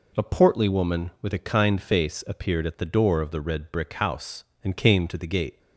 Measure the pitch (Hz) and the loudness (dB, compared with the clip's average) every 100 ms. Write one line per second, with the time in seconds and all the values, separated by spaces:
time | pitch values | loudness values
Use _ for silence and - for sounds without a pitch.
0 | _ - - - 180 - 104 95 87 87 | _ -6 -4 2 2 4 2 2 0 0
1 | 87 _ 104 101 - 113 104 95 - 95 | -4 _ -6 -6 0 2 2 0 0 0
2 | 78 - - - - 82 80 - 85 110 | 0 -4 -10 -6 -2 -2 -2 -4 -2 2
3 | 110 82 76 78 76 80 76 82 78 - | 4 2 0 -4 -4 -4 -4 -6 -6 -2
4 | 101 65 - - _ _ 98 90 117 95 | -2 -2 -10 -16 _ _ -6 2 4 4
5 | 87 85 82 92 71 _ _ | 2 -6 -4 -2 -4 _ _